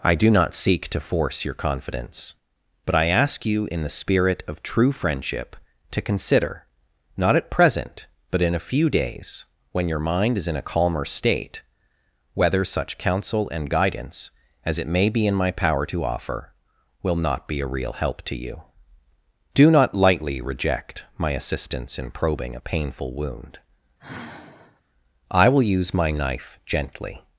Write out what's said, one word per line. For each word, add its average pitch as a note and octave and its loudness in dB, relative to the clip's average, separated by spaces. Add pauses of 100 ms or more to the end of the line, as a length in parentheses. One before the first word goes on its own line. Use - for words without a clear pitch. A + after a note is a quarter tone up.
I F2 4
do G#2+ 4
not F#2 4
seek F#2 2
to F2 -2
force D#2+ -2
your C#2+ -4
confidence, C2+ -4 (540)
but E2 0
I E2 4
ask G#2 2
you G#2+ 0
in E2 -4
the - 0
spirit F#2 2
of - -10
true B2 2
friendship C2+ -4 (340)
to G#2+ -2
consider - 0 (520)
not G2 2
at - -2
present, - 0 (240)
but F2+ 0
in E2+ 2
a E2 -4
few D3+ 0
days, - -2 (300)
when F2+ 0
your D#2+ -2
mind F#2 0
is E2+ -2
in D#2+ -2
a C2+ -4
calmer E2+ 0
state - 0 (720)
whether F#2 2
such - -2
counsel G2+ -2
and D2+ -4
guidance D#2+ -2 (340)
as E2 0
it C2 -4
may F2+ 2
be A2 0
in G2+ 0
my F#2 0
power D#2 0
to E2+ -4
offer A#1 -6 (500)
will F2 0
not D#2 -2
be D2 -4
a C#2 -2
real B1+ -4
help - -4
to - -6
you. A#1+ -10 (920)
Do C#3+ 10
not D3+ 6
lightly D#2 2
reject C2 -4 (120)
my D#2 0
assistance C2+ -2
in B1 -8
probing C2+ -4
a B1 -12
painful C#2 -4
wound. C2 -8 (1700)
I F#2 6
will C3+ 6
use F#2+ 2
my E2 2
knife C#2 -4
gently. C2+ -6 (140)